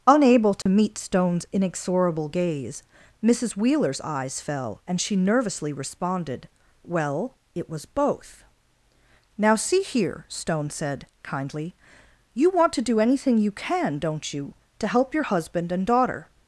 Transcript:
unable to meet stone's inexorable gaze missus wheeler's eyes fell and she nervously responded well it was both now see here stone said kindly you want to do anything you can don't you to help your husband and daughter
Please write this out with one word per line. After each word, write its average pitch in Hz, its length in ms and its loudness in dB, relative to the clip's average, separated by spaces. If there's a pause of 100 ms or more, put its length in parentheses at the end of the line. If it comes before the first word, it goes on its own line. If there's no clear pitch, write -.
unable 247 480 6
to - 140 -2
meet 208 280 4
stone's 180 560 0
inexorable 180 720 0
gaze 147 560 -4 (380)
missus 233 340 2
wheeler's 214 460 0
eyes 135 400 -6
fell 131 460 -6
and 180 120 -2
she - 160 -4
nervously 190 560 0
responded 156 760 -6 (360)
well 165 520 -4 (180)
it - 160 -8
was 156 160 -10
both - 560 -4 (960)
now 214 180 4
see 370 280 0
here 202 440 -2
stone 151 440 -4
said 143 340 -6 (160)
kindly 151 540 -8 (580)
you 294 160 4
want 339 240 4
to - 80 -2
do 226 180 0
anything 247 380 2
you 208 140 2
can 285 480 -4
don't 156 340 -4
you 143 220 -8 (240)
to 220 80 -2
help 254 260 2
your 311 120 0
husband 175 500 -2
and 185 120 -2
daughter 233 440 0 (200)